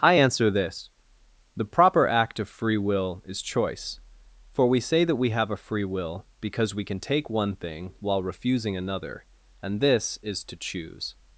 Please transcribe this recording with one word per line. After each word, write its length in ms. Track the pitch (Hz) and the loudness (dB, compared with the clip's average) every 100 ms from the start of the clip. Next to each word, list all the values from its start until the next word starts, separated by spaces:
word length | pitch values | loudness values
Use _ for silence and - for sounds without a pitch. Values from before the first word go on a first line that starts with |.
I 120 | 156 | 6
answer 360 | 180 135 - 113 | 6 6 4 2
this, 400 | 98 85 - - _ _ _ _ _ _ - | 2 -2 -6 -20 _ _ _ _ _ _ -8
The 80 | |
proper 420 | 107 - 185 170 139 | -2 4 6 6 4
act 320 | 117 110 - | 2 0 -4
of 80 | 101 | -8
free 300 | - 113 107 | -4 0 0
will 440 | 101 98 92 92 | 2 0 0 -6
is 160 | 95 98 | -10 -10
choice: 580 | - 123 98 65 - - - - - - - | -4 0 0 -2 -12 -14 -18 -20 -20 -20 -8
for 120 | - 123 | 2 4
we 120 | 127 | 4
say 240 | - 165 | 2 2
that 140 | 170 127 | 2 2
we 140 | 123 | 0
have 200 | 113 107 | 0 -2
a 60 | 104 | -4
free 260 | - 107 | -4 -4
will 420 | 98 92 85 90 - _ | -2 -4 -6 -10 -14 _
because 340 | 107 - 110 | -8 -2 -2
we 120 | 101 | -2
can 160 | 101 98 | -6 -8
take 280 | - 147 147 | -2 -4 -2
one 280 | 110 104 98 | -2 -2 -4
thing 340 | 85 78 90 - | -8 -10 -12 -8
while 240 | 101 98 | -2 -2
refusing 540 | 92 87 123 127 107 95 | -2 -4 -2 -2 -2 -4
another; 480 | 92 95 76 57 _ _ _ _ | -4 -6 -8 -12 _ _ _ _
and 200 | 98 104 | -6 0
this 360 | 143 120 - - | 4 4 0 -8
is 220 | 107 98 | -8 -8
to 100 | - | -10
choose. 600 | 85 - 92 80 - - - _ | -12 -8 -8 -10 -12 -14 -14 _